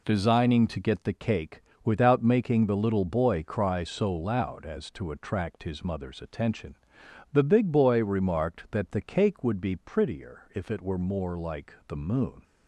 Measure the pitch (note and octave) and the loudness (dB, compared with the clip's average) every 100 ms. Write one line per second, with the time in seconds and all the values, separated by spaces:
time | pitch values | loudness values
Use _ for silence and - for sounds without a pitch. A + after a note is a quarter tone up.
0 | - G#2 G#2 A#2 B2 A#2+ A2+ G#2 G2+ A2 | 0 2 4 4 4 4 4 0 -2 0
1 | - F#2+ - G2+ E2 - _ _ - G#2 | -2 -4 -2 -2 -4 -16 _ _ -2 4
2 | B2 B2+ A#2 B2 - A2+ G#2+ G2+ A2+ A2 | 6 6 4 2 2 2 2 2 2 0
3 | F2+ A#2 B2+ F2 D#2+ - G2 F2+ E2+ - | 0 2 2 0 -4 -2 0 -2 -4 -4
4 | G#2+ E2+ F2+ B2 A#2 B2 E2+ C#2+ - - | -2 -2 -2 -2 -4 -8 -12 -12 -12 -8
5 | F2+ C#2+ - G#2 E2 _ F2+ D#2 F#2 D#2 | -8 -8 -4 -4 -4 _ -10 -8 -6 -6
6 | C2+ - - - A2+ G#2+ E2+ - _ _ | -10 -14 -16 -4 -4 -4 -10 -20 _ _
7 | - - - D3 C#3+ G#3+ G3 D3 C3 A#2+ | -20 -20 0 0 4 2 4 4 4 4
8 | G#2 G2 F#2 D#2+ E2 - - G#2+ G2+ G#2+ | 2 0 0 0 -2 -6 -6 -6 -4 -6
9 | - - G#3 - B2 G2+ F#2+ F#2 - - | -2 2 2 2 -2 -2 -4 -6 -4 -2
10 | G3 D2+ B1 B1 - G2+ - G#2 F2+ F#2 | -2 -4 -12 -20 -12 -10 -6 -6 -4 -2
11 | F2+ G2 F2+ F2 E2 D2+ - - - D2+ | -2 -2 -4 -4 -6 -8 -12 -20 -10 -8
12 | D2+ C3 G#2+ - _ _ | -2 -2 -2 -6 _ _